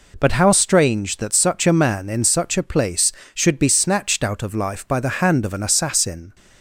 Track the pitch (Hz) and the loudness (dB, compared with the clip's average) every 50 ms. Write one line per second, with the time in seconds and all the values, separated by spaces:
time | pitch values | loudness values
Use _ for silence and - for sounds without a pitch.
0 | _ _ - - - 135 - 127 180 196 196 - - - 190 180 156 131 113 107 | _ _ -6 -2 0 0 2 4 4 4 4 4 2 4 4 4 4 4 2 -2
1 | 98 95 - - 113 104 - - - 185 - - - 175 170 165 151 127 104 98 | -4 -6 -6 -8 -6 -2 0 0 0 0 0 2 2 2 4 4 2 2 0 -4
2 | 95 101 110 117 117 - - 170 175 - - 190 175 _ - 156 120 95 85 - | -6 -6 -4 -2 0 0 0 -2 -2 -2 -4 -4 -4 _ -2 0 0 0 -2 -2
3 | - - - - - - _ - - 175 151 131 151 135 - - - 180 196 208 | -2 -2 -4 -6 -20 -16 _ 0 0 0 2 2 0 2 2 0 0 0 -2 -2
4 | - - - - - 101 104 - 123 101 104 110 98 98 101 98 - _ 135 127 | -2 -4 -4 -4 -2 -4 -4 -6 -8 -6 -4 -4 -4 -4 -6 -10 -6 _ -4 -2
5 | 120 131 - - 185 185 170 131 104 95 95 98 104 104 - - 165 151 - - | -2 -4 -2 0 0 2 2 2 0 -2 -6 -6 -2 0 0 0 0 -2 -2 -2
6 | - 101 85 82 82 98 - - _ _ - _ | -2 -2 -6 -12 -16 -18 -20 -20 _ _ -20 _